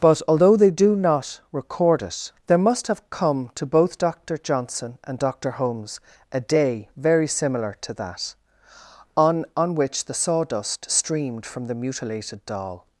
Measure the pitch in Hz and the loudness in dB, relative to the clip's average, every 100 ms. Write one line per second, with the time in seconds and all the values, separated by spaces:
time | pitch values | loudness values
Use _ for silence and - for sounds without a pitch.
0 | 165 151 - 156 185 220 202 170 202 208 | 6 4 2 6 6 8 6 6 4 4
1 | 180 147 - - _ 147 - - 175 156 | 2 0 -2 -16 _ -10 -10 2 4 4
2 | 95 - - _ - 175 202 240 - 202 | 0 -10 -14 _ 2 4 4 0 -4 -6
3 | _ - 165 139 123 - 139 160 175 - | _ -2 0 0 -6 -8 2 4 4 0
4 | 170 - - 160 - 135 123 - 120 123 | -2 -2 -10 -8 -2 -2 -2 -10 -10 -12
5 | - 127 135 - 135 123 127 113 107 - | -12 -4 -4 -2 -8 -2 -4 -4 -10 -16
6 | _ _ _ 135 123 156 139 113 104 - | _ _ _ -8 2 2 2 -2 -10 -4
7 | 147 165 156 - 147 127 107 98 - 110 | 2 2 2 -2 -2 -2 -4 -8 -12 -10
8 | 95 85 - - _ _ _ - - - | -10 -10 -12 -14 _ _ _ -20 -20 -20
9 | _ - 156 165 - - 170 165 135 - | _ 2 2 2 -4 -2 -2 0 -2 -4
10 | - 135 - 165 160 107 - - - - | -8 -4 -2 -2 -2 -4 -6 -10 -2 -2
11 | - 156 139 113 - - 123 117 127 131 | 0 -4 -4 -8 -12 -10 -8 -6 -6 -6
12 | 117 110 - 104 - 110 95 90 _ _ | -6 -8 -10 -14 -8 -8 -8 -12 _ _